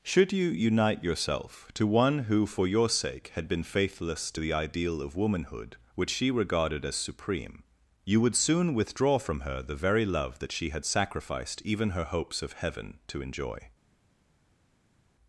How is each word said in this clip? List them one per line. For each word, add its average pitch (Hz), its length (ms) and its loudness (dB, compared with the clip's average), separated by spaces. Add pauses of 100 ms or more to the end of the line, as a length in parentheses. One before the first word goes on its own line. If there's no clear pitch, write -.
Should 190 300 6
you 185 160 2
unite 110 540 2
yourself - 720 -4
to 113 100 2
one 123 400 4
who 107 220 4
for 98 180 0
your 110 240 2
sake - 460 -4
had 82 120 -4
been 85 140 -2
faithless 87 680 -2
to 82 100 -6
the 80 160 0
ideal 80 480 -2
of 73 140 -8
womanhood 87 600 -2 (200)
which 90 160 -2
she 131 200 0
regarded 82 540 0
as 69 120 -4
supreme, - 680 -6 (400)
you 107 160 6
would 117 160 4
soon 170 380 2
withdraw 127 440 2
from 76 220 -4
her 65 220 -6
the 71 140 -6
very 98 280 2
love 78 360 -2
that 78 120 -6
she 82 180 -4
had 76 140 -6
sacrificed - 800 -2
even 104 280 0
her 87 120 -2
hopes - 380 -4
of 71 100 -8
Heaven 53 560 -6
to 69 140 -6
enjoy. 64 480 -8 (1600)